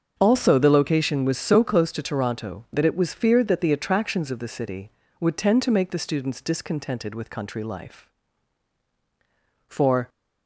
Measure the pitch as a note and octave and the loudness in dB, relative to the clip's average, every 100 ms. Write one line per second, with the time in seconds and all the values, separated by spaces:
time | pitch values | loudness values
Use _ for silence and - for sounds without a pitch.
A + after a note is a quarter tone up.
0 | _ _ G3 B3 - C3+ C#3+ C#3+ C#3+ D#3+ | _ _ 2 4 4 6 6 6 4 0
1 | D3+ C#3+ C3 C3 - G#3+ A#3 G3+ E3 - | 0 -2 0 -2 4 4 4 0 0 -4
2 | - C#3 B2 A#2 G#2 F2 - D#3 D#3+ D#3+ | -4 -2 -2 -2 -8 -10 -6 0 0 0
3 | F3 - A3+ A#3+ G#3+ F3+ E3 D3 - F#3+ | -4 0 2 2 2 0 2 0 0 -2
4 | A3 F#3+ C#3 A#2+ A#2+ - A2 F#2+ G#2 _ | -2 -4 -4 -6 -8 -8 -8 -8 -12 _
5 | _ _ E3 D#3+ G3+ A#3 B3+ G#3 F#3 E3+ | _ _ -4 0 2 2 2 0 0 -6
6 | - D3 C3 B2 - D#3+ - D#3 - B2 | -6 -4 -4 -6 -6 -6 -4 -8 -6 -8
7 | G#2+ A2 A2+ - G#2 A2+ A2 F#2+ - - | -8 -10 -10 -10 -8 -8 -8 -10 -12 -20
8 | _ _ _ _ _ _ _ _ _ _ | _ _ _ _ _ _ _ _ _ _
9 | _ _ _ _ _ _ _ - C#3 B2+ | _ _ _ _ _ _ _ 0 2 2
10 | A#2+ _ _ _ | -2 _ _ _